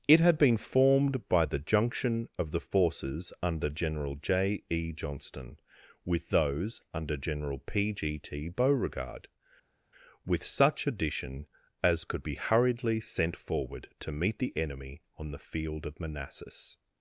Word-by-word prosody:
It 155 +3 +10
had 170 -1 +6
been 130 -7 +6
formed 135 +2 +4
by 85 -2 +5
the 70 - -2
junction 115 - +1
of 80 - -2
the 85 - 0
forces 85 -3 0
under 80 -4 0
General 75 -2 -2
J. 95 +6 0
E. 85 0 -1
Johnston 70 -5 -8 0.5
with 85 -1 -1
those 80 +9 +1
under 80 -2 -3
General 75 -1 -3
P. 100 +9 -1
G. 75 -6 -3
T. 75 +2 -6
Beauregard, 105 - 0 1.0
with - - 0
such - - +4
addition 70 +3 -3 0.4
as 85 -1 +4
could - - -5
be - - -4
hurriedly 120 -1 +3
sent 85 -6 +1
forward 65 -3 -5
to - - -5
meet 85 +8 -1
the 125 - -2
enemy 70 -3 -4 0.2
on 75 -1 -7
the 70 - -7
field 80 -1 -5
of 75 +3 -8
Manassas. 75 -4 -5
80 Hz, 145 wpm, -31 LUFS, 75-110 Hz, 1.0 s, It